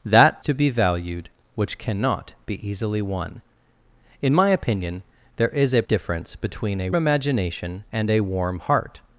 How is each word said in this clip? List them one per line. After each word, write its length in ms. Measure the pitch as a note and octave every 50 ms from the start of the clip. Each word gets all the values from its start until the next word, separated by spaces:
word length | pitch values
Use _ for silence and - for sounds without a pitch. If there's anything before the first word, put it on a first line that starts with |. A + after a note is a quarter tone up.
| _
That 340 | G#2+ G2+ A2+ C3+ D#3 - - -
to 80 | -
be 160 | C#3 C3+ C#3+ C#3+
valued 600 | A#2+ A#2+ G2+ F2+ F2 F2 F2 F2 F2 F2 E2+ - _ _ _ _ _
which 240 | A2+ G#2 - - -
cannot 560 | - - G#2 F#2+ A#2 C3 G#2+ - - - - _ _
be 140 | - G#2 - G#2+
easily 340 | G#2 G2+ F#2 A2+ G#2+ G#2+ G#2+
won. 400 | G#2 G2 F#2+ F#2 E2+ E2+ - - _ _ _ _ _ _ _ _ _ _ _ _ _ _ _ _
In 140 | - C3 C#3
my 160 | F3 G3 G3+
opinion 540 | F#3+ F3 - - G#2+ F#2+ F2+ E2+ F2 F#2 - _ _ _ _ _ _ -
there 100 | A#2 A#2
is 240 | - D3 C#3 C3
a 100 | A#2+ A#2+
difference 540 | G#2 - A2+ F#2+ - - F2 E2+ D#2 - -
between 460 | - - G2+ - - A#2+ G#2 G2+ F#2+
a 80 | F#2 F#2 F#2+
imagination 880 | E3+ D#3+ D3+ D3 D3 C3+ C#3+ C3+ A2 F#2 E2+ - - - F2 F2+ F#2+ G#2+ -
and 200 | - A2 G#2+ G#2+
a 100 | G#2+ A2
warm 400 | G#2 F#2+ F#2+ F#2 F2+ F2+ F2+ F2
heart." 400 | - - D3 B2 - - - - _ _ _